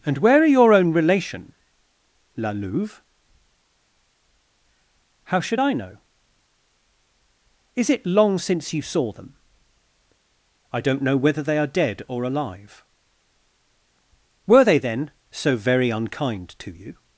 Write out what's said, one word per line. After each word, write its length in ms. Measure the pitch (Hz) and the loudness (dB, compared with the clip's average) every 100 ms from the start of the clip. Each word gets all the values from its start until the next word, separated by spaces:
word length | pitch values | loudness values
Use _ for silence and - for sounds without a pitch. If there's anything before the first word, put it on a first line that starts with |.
"And 120 | - 135 | -4 0
where 240 | 208 285 | 4 4
are 40 | |
your 280 | 320 262 233 | 6 6 6
own 200 | 202 175 | 6 4
relation, 600 | 165 160 190 - - - _ _ _ _ _ _ _ _ - | 2 2 0 -2 -14 -16 _ _ _ _ _ _ _ _ -8
La 140 | 107 | -6
Louve?" 520 | 104 98 123 214 - _ _ _ _ _ _ _ _ _ _ _ _ _ _ _ _ _ _ _ _ _ _ | -6 -4 -6 -6 -12 _ _ _ _ _ _ _ _ _ _ _ _ _ _ _ _ _ _ _ _ _ _
"How 160 | - 185 | -6 -4
should 200 | 180 233 | -2 -2
I 140 | 277 | -2
know?" 240 | 151 92 110 _ _ _ _ _ _ _ _ _ _ _ _ _ _ _ _ _ | -2 -8 -18 _ _ _ _ _ _ _ _ _ _ _ _ _ _ _ _ _
"Is 140 | - 240 | -4 -2
it 160 | 269 | -2
long 340 | 180 196 214 185 | 0 2 2 0
since 340 | - 175 - | -2 -4 -4
you 80 | 156 | -8
saw 300 | - 170 117 | -4 -4 -4
them?" 240 | - 92 _ _ _ _ _ _ _ _ _ _ _ _ _ _ | -8 -20 _ _ _ _ _ _ _ _ _ _ _ _ _ _
"I 100 | 123 | -4
don't 200 | 135 135 | -2 -2
know 160 | 135 135 | 0 0
whether 240 | 143 151 | 0 -2
they 160 | 147 151 | -4 -4
are 100 | 147 | -2
dead 360 | - 139 98 - | -2 -4 -4 -10
or 160 | 123 | -8
alive." 600 | 123 139 127 92 101 - _ _ _ _ _ _ _ _ _ _ _ _ _ _ _ _ | -6 -6 -8 -12 -20 -20 _ _ _ _ _ _ _ _ _ _ _ _ _ _ _ _
"Were 180 | - 247 | 4 6
they, 160 | 233 151 | 6 2
then, 320 | 123 113 151 _ _ | 0 -6 -6 _ _
so 260 | - 156 123 | -4 -2 0
very 320 | 110 127 127 | 0 2 0
unkind 680 | 110 117 - 135 101 87 - | -2 -6 -6 -6 -6 -12 -16
to 120 | - | -18
you?" 280 | 82 107 - _ | -16 -20 -20 _